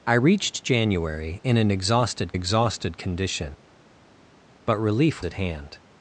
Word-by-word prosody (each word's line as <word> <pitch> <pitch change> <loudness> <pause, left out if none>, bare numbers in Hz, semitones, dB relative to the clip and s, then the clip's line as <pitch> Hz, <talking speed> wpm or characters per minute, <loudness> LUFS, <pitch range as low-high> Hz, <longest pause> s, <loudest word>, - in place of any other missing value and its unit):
I 120 - +5
reached 175 +11 +3
January 85 - 0
in 125 -3 +3
an 110 -2 +4
exhausted 100 -1 +1
exhausted 95 -1 -1
condition, 90 -4 -4 1.1
but 115 -2 +1
relief 110 +8 +2
at 85 - -5
hand. 80 -7 -7
100 Hz, 120 wpm, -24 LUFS, 90-115 Hz, 1.1 s, I